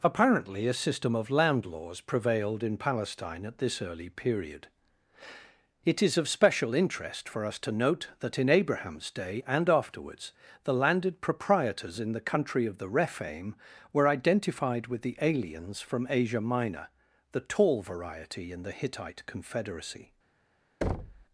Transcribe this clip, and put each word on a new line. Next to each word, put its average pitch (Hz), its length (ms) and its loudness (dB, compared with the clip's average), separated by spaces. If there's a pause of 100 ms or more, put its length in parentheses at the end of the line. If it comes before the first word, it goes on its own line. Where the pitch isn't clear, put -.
Apparently 127 640 4
a 123 60 2
system 123 420 0
of 110 140 -2
land 143 340 4
laws 85 380 -10
prevailed 110 640 0
in 107 120 0
Palestine 98 720 -4
at 117 140 -12
this 117 240 -2
early 87 260 -8
period. 90 580 -4 (1160)
It 160 160 2
is 180 160 4
of 156 100 2
special 139 460 4
interest - 560 -2
for 107 160 -4
us 104 140 -6
to - 120 -4
note 127 380 0 (100)
that - 200 -4
in 131 100 4
Abraham's 143 600 2
day 98 340 -6
and 160 240 2
afterwards, - 640 0 (300)
the 139 100 0
landed 170 480 2
proprietors 117 800 0
in 110 140 -2
the 113 80 -4
country 139 440 0
of 98 120 -4
the 98 100 -8
Rephaim 98 680 -2 (360)
were 143 160 4
identified 143 800 2
with 120 140 -4
the 127 180 -4
aliens 98 600 -2
from 127 280 -2
Asia 123 300 2
Minor 113 480 -2 (440)
the 127 100 -2
tall 156 400 2
variety 87 720 -10
in 87 80 -10
the 95 100 -8
Hittite - 540 -8
confederacy. - 880 -10 (1200)